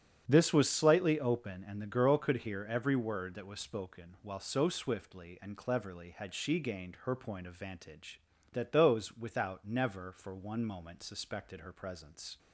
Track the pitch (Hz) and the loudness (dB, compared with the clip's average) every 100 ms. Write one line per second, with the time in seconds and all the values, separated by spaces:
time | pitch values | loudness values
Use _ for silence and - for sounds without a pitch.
0 | _ _ - 147 160 - - - 156 170 | _ _ 6 6 8 4 4 6 8 8
1 | 165 156 127 117 101 92 101 101 104 123 | 6 2 2 0 -2 -10 -8 -8 -4 4
2 | 127 147 - 120 110 98 104 117 135 135 | 6 6 2 -2 -2 -6 -4 -2 2 0
3 | 110 101 92 95 98 104 - 107 92 - | 0 -4 -6 -10 -12 -12 -8 -8 -8 -14
4 | 85 92 104 98 - - 165 - - 104 | -18 -16 -10 -10 -4 2 2 0 -2 -4
5 | - 92 85 90 101 101 - 123 104 87 | -4 -16 -14 -12 -12 -8 0 0 -2 -12
6 | 85 - 101 - - 170 135 98 90 - | -14 -12 -10 -6 -2 -2 -2 -6 -10 -8
7 | - 127 - 95 90 87 95 92 - 78 | -4 -4 -4 -8 -10 -10 -12 -12 -16 -16
8 | - - _ _ _ 123 117 147 160 113 | -18 -18 _ _ _ -6 2 6 8 6
9 | 107 - 113 127 98 95 101 120 127 95 | -2 -10 -6 -2 -4 -6 -4 0 0 -2
10 | 92 90 98 95 101 110 113 92 82 85 | -12 -10 -10 -10 -6 -4 -4 -6 -12 -14
11 | - 104 - 104 - 90 85 - 95 90 | -12 -10 -8 -8 -8 -12 -12 -10 -10 -10
12 | 73 - - - _ | -14 -16 -16 -16 _